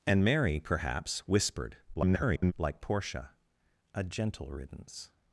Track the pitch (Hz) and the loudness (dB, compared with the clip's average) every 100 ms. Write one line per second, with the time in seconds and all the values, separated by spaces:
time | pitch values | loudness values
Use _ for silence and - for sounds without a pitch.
0 | - 98 101 156 110 76 - 80 76 65 | 4 4 4 4 2 0 0 -2 0 -4
1 | - - - 101 - - 58 - - - | -6 -10 2 2 2 -4 -10 -12 -10 0
2 | 90 92 131 80 90 - 78 - - 104 | 2 4 2 2 0 2 -4 -4 -4 -2
3 | - 65 - _ _ _ _ _ _ - | -2 -10 -12 _ _ _ _ _ _ -6
4 | 92 101 110 - 69 71 65 - - - | -6 -4 -4 -4 -10 -8 -10 -14 -16 -16
5 | - _ _ | -18 _ _